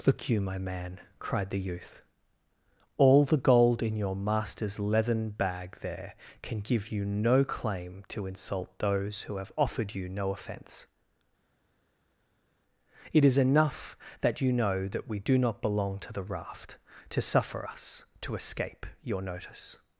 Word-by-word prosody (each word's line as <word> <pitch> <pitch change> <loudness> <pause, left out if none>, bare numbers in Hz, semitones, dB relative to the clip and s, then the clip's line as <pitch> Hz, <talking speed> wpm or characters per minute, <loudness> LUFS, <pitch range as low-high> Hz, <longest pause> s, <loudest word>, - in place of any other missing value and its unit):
"Look 135 - +2
you, 110 -4 +2
my 95 -1 -4
man," 90 -1 -7 0.2
cried 100 0 -3
the 100 - -1
youth, 90 -2 -8 1.0
"all 140 +1 +8
the 155 +2 +3
gold 120 -3 +5
in 110 -1 -1
your 100 -3 -2
master's 105 +1 -1
leathern 110 +2 +1
bag 90 -3 -4
there - - -8 0.3
can 110 - -6
give 110 0 -2
you 100 -2 -2
no 115 +7 +3
claim 95 -6 -6
to 105 -3 -6
insult 95 0 -2
those 100 0 -1
who 100 - -7
have 95 +2 -8
offered 125 -8 -1
you 95 -1 -6
no 95 +1 -3
offence. 100 - -10 2.3
It 155 -2 +6
is 135 0 +7
enough 140 +2 +3 0.3
that - - +1
you 130 -1 +2
know 100 -6 0
that 100 - -6
we 105 -4 -5
do 130 +5 +3
not 120 -3 0
belong 100 -2 -1
to - - -11
the 100 - -6
raft 100 - -10 0.3
to - - 0
suffer - - +5
us - - -3 0.2
to - - -4
escape - - +1 0.2
your 95 -1 -3
notice." 90 -2 -7
105 Hz, 155 wpm, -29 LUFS, 95-120 Hz, 2.3 s, all